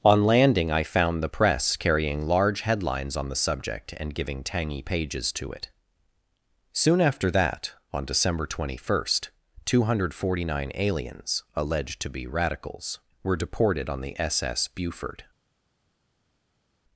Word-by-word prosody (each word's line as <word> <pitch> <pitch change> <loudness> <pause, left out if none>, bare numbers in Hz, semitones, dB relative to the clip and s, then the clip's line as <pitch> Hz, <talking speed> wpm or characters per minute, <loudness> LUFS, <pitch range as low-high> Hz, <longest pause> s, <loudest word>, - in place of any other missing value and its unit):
On 105 0 +8
landing 115 -7 +6
I 80 +1 +3
found 85 0 +1
the 80 - -2
press - - +3
carrying 75 -1 0
large 95 +5 +3
headlines 70 - -2
on 70 0 -4
the 65 - -7
subject - - -1
and 75 -2 -7
giving 70 -3 -6
tangy 75 -5 -4
pages 80 -2 -2
to - - -6
it. - - -10 1.0
Soon 170 +4 +6
after 135 - +3
that, - - 0 0.2
on 70 -1 -4
December 80 +3 +3
twenty 70 -6 -7
first, - - +1 0.3
two 125 -1 +4
hundred 110 -6 0
forty 90 -3 -2
nine 70 -4 -4
aliens, 95 -11 -2
alleged 75 -3 -3
to - - -6
be 65 -2 -9
radicals, - - -4 0.2
were 95 0 +1
deported 85 0 -1
on 70 -2 -5
the 70 +1 -9
S - - +2
S - - 0
"Buford." 85 -2 -8
80 Hz, 145 wpm, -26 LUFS, 70-95 Hz, 1.0 s, On